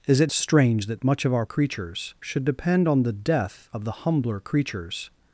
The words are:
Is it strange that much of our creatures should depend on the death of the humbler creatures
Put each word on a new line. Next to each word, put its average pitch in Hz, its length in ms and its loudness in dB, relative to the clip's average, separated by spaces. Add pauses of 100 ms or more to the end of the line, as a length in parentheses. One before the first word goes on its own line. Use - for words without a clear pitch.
Is 135 120 6
it 147 120 2
strange 120 560 4
that 113 160 -8
much 135 220 0
of 127 80 2
our 117 120 0
creatures 104 760 -4
should 135 220 -4
depend 175 440 2
on 139 140 4
the 117 100 0
death 107 600 -2
of 107 120 -8
the 113 60 -4
humbler 117 500 -2
creatures 101 720 -4 (220)